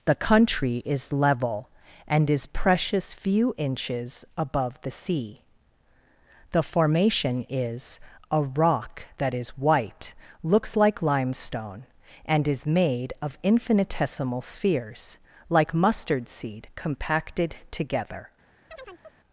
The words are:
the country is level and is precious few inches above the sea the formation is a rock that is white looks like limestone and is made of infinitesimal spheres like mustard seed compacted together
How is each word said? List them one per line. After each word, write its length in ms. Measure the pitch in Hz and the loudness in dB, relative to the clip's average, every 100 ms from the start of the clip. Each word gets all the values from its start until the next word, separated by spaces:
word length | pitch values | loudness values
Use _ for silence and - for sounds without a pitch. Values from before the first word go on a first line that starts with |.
the 100 | - | 0
country 640 | 147 - 220 233 - 131 120 | 0 4 6 6 2 0 -2
is 300 | 120 139 - | -2 -4 -2
level 560 | 143 143 131 120 107 - _ - - - | 2 2 2 0 -4 -10 _ -20 -20 0
and 200 | 151 147 | 2 4
is 200 | 147 - | 2 0
precious 640 | - 196 185 - 196 - | 2 4 4 2 -2 -2
few 400 | - 196 202 247 | -6 0 2 2
inches 720 | - 143 131 - 120 123 - - | 0 -4 -2 -4 -6 -4 -8 -8
above 460 | - 147 143 127 - | -6 -2 -2 -2 -6
the 80 | 135 | -8
sea 520 | - - 165 110 107 _ _ _ _ _ _ _ _ _ - - | -6 -2 -2 -4 -12 _ _ _ _ _ _ _ _ _ -20 -2
the 100 | 170 | -2
formation 840 | - 175 151 160 214 - 135 123 - | 0 2 4 4 2 2 0 -2 -4
is 520 | 135 120 120 - - - - _ | -4 -4 -4 -4 -4 -8 -20 _
a 100 | 156 | -2
rock 600 | 143 135 165 131 - - - - | 0 2 2 2 -4 -16 -20 -4
that 160 | 135 | -2
is 140 | 123 120 | -2 -6
white 680 | - 143 151 104 - - - - - | -2 2 2 0 -10 -14 -14 -20 -10
looks 340 | 160 208 - | 2 2 2
like 280 | 214 208 208 | 2 2 2
limestone 840 | 156 139 127 131 - 120 107 98 131 _ - - | 0 0 0 -2 -4 -6 -8 -14 -18 _ -20 -18
and 220 | - 156 147 | -2 0 2
is 180 | 135 | 0
made 480 | 147 165 170 123 127 - | 2 2 2 0 -4 -6
of 160 | 147 - | -8 -2
infinitesimal 1000 | 190 233 - 208 196 - 143 - 131 123 | 2 2 4 2 2 0 -2 0 -4 -2
spheres 760 | - - 202 147 110 - - - _ - - | -4 0 0 0 -2 -8 -8 -8 _ -20 0
like 220 | 165 156 | 2 2
mustard 580 | 165 190 226 - 139 120 | 2 2 2 0 -2 -2
seed 400 | - 113 104 - | -6 -6 -10 -16
compacted 840 | - 165 139 - 156 - - 165 - - | -8 -6 -6 -2 -2 -2 -4 -4 -4 -10
together 600 | - 151 131 104 92 - _ _ _ _ 640 480 359 605 _ _ | -6 -4 -4 -6 -12 -16 _ _ _ _ -18 -18 -20 -20 _ _